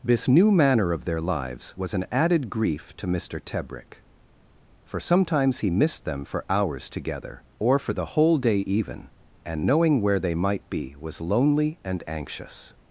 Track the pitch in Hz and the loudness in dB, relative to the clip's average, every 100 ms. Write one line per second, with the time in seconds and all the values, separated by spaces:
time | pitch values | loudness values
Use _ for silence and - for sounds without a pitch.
0 | 107 120 - 139 214 190 139 123 90 82 | 2 2 6 6 6 6 4 4 2 0
1 | 87 82 85 78 65 62 - - 92 98 | -2 -2 0 -2 -4 -10 -14 -8 -4 -2
2 | 90 127 170 170 117 110 107 76 - - | -2 0 2 2 0 0 0 0 -8 -8
3 | 90 90 - 80 - 95 67 64 - - | -2 -2 -2 -10 -6 -6 -6 -12 -14 -20
4 | _ _ - _ _ _ _ - - 87 | _ _ -20 _ _ _ _ -20 -8 -6
5 | - 180 185 156 135 123 101 87 156 - | 2 2 4 2 2 0 0 2 2 0
6 | - 71 69 - - 98 92 67 - 92 | -6 -6 -6 -8 -2 0 0 -4 -8 -8
7 | 76 69 - - - _ 113 135 - 90 | -6 -8 -10 -16 -20 _ 0 0 0 -4
8 | 82 - 160 156 120 101 98 101 87 - | -2 2 2 4 2 0 0 -2 -2 -8
9 | - - - - 85 78 87 151 165 139 | -14 -20 -20 -14 -6 -2 2 4 4 2
10 | 101 98 95 82 98 101 - 87 67 71 | 2 2 2 0 0 -2 -4 -6 -6 -8
11 | 80 - 82 107 143 147 151 160 95 92 | -10 -6 -2 2 4 2 0 -4 -6 -6
12 | - 80 69 - - - - - _ | -4 -6 -6 -10 -14 -16 -18 -20 _